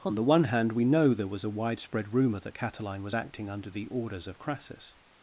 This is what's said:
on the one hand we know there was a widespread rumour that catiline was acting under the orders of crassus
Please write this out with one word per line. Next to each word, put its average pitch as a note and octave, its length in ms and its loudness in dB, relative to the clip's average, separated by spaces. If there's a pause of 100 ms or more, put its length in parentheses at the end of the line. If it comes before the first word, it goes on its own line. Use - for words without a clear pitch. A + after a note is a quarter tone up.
on G2+ 120 -2
the A2 80 0
one D3+ 220 6
hand A2+ 260 2
we A#2 120 2
know C#3+ 300 6
there G2+ 140 0
was G2 160 -6
a A2 60 -2
widespread A2 640 -4
rumour A#2+ 260 4
that - 160 -10
catiline G2+ 480 -6
was G2+ 120 -6
acting A2+ 360 -6
under G2+ 200 -8
the G2+ 180 -8
orders G2+ 420 -6
of F#2 100 -14
crassus - 560 -10 (280)